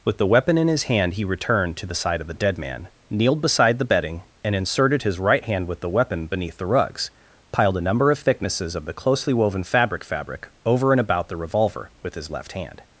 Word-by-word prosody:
With -, -, -1 dB
the -, -, +2 dB
weapon 130 Hz, +8 st, +5 dB
in 165 Hz, 0 st, +3 dB
his 155 Hz, -3 st, +2 dB
hand 100 Hz, -8 st, +1 dB
he 105 Hz, +3 st, -4 dB
returned 95 Hz, -2 st, -1 dB
to -, -, -8 dB
the 90 Hz, -, -8 dB
side 85 Hz, -1 st, -1 dB
of 80 Hz, -, -10 dB
the 85 Hz, -, -8 dB
dead 100 Hz, -2 st, -1 dB
man, 65 Hz, -2 st, -9 dB, 0.2 s
kneeled 120 Hz, +8 st, +2 dB
beside 125 Hz, -7 st, +4 dB
the 135 Hz, -, -1 dB
bedding, 85 Hz, -5 st, 0 dB, 0.2 s
and 105 Hz, -2 st, 0 dB
inserted 135 Hz, +9 st, +2 dB
his 100 Hz, -4 st, -2 dB
right 95 Hz, +4 st, +3 dB
hand 95 Hz, -6 st, -3 dB
with 90 Hz, -, -7 dB
the 90 Hz, -, -5 dB
weapon 85 Hz, -7 st, 0 dB
beneath 85 Hz, -1 st, -6 dB
the -, -, -7 dB
rugs, -, -, 0 dB, 0.4 s
piled 95 Hz, -2 st, +2 dB
a 90 Hz, -, -4 dB
number 120 Hz, +9 st, +3 dB
of 150 Hz, -, +3 dB
thicknesses 85 Hz, -8 st, -1 dB
of 85 Hz, -3 st, -7 dB
the -, -, -9 dB
closely 135 Hz, +1 st, 0 dB
woven 105 Hz, -5 st, +1 dB
fabric 90 Hz, -, +1 dB
fabric -, -, -8 dB, 0.2 s
over 125 Hz, +4 st, +3 dB
and 135 Hz, -, +5 dB
about 90 Hz, -7 st, 0 dB
the 85 Hz, -, -8 dB
revolver 85 Hz, -, -2 dB
with -, -, -9 dB
his -, -, -10 dB
left -, -, -9 dB
hand. -, -, -10 dB
100 Hz, 230 wpm, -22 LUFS, 85-125 Hz, 0.4 s, weapon